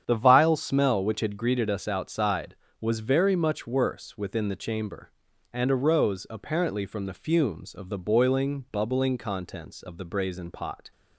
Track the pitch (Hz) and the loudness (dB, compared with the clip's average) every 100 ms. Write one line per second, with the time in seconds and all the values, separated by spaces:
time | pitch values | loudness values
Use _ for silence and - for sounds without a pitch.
0 | - 113 123 131 160 156 - 139 139 104 | 0 4 8 8 8 2 0 2 4 2
1 | 98 107 107 101 117 127 104 98 - 95 | 0 0 -4 -2 -2 0 0 -2 -2 -4
2 | - - 104 92 82 - _ _ 113 113 | -4 -2 0 0 -4 -16 _ _ -2 -2
3 | 110 143 196 185 160 151 - 127 110 - | 2 2 4 2 0 -2 -2 0 0 -2
4 | - - 101 113 104 95 - 110 107 87 | -16 -6 -4 -2 -2 -2 -4 -4 -4 -8
5 | - _ _ _ _ 123 127 131 143 160 | -18 _ _ _ _ -2 0 2 2 4
6 | 113 95 - 95 - 160 175 104 98 107 | 2 0 -6 -12 -4 -2 0 -2 -4 -4
7 | 98 - - 165 127 82 90 - 92 98 | -6 -6 0 2 2 -2 -12 -12 -6 -6
8 | 92 113 127 131 139 143 127 104 110 131 | 2 4 4 2 0 -4 -6 -4 -2 0
9 | 131 127 110 95 90 90 87 - 95 85 | 0 -2 -4 -6 -6 -10 -12 -14 -14 -10
10 | 85 98 95 90 87 - 80 - - _ | -6 -2 -2 -4 -10 -8 -8 -8 -16 _
11 | _ | _